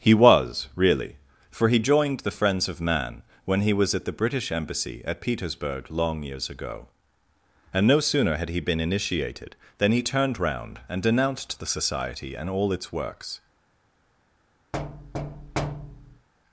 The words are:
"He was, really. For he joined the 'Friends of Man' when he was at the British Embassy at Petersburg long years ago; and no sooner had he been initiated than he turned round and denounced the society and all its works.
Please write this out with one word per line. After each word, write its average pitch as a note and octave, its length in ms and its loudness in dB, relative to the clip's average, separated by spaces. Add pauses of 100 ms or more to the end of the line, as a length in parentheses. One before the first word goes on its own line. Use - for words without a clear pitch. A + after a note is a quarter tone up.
"He A2 120 8
was, E2 600 6
really. D#2 420 2 (340)
For A2+ 180 2
he A#2+ 80 4
joined C#3 440 2
the G2+ 100 -4
'Friends F#2+ 360 0
of E2 140 -8
Man' C2+ 400 -2 (240)
when F#2+ 160 2
he G#2 100 2
was G2 220 2
at F#2+ 120 -4
the F#2+ 60 -2
British A#2 400 -4
Embassy C#2+ 540 -6
at F2 160 -6
Petersburg D2+ 720 -6
long D#2+ 320 -2
years C2+ 260 -8
ago; B1 380 -10 (880)
and F#2+ 120 4
no C#3 140 6
sooner A#2 380 0
had E2+ 100 -4
he E2+ 140 -2
been D#2+ 180 0
initiated E2 800 -4 (200)
than G#2 140 4
he A#2+ 100 2
turned C3+ 380 -2
round A#1+ 480 -4
and F2+ 160 -4
denounced B2+ 560 0
the - 60 -12
society C2 680 -4
and C2 160 -6
all G2 220 0
its - 220 -6
works. - 480 -8 (3000)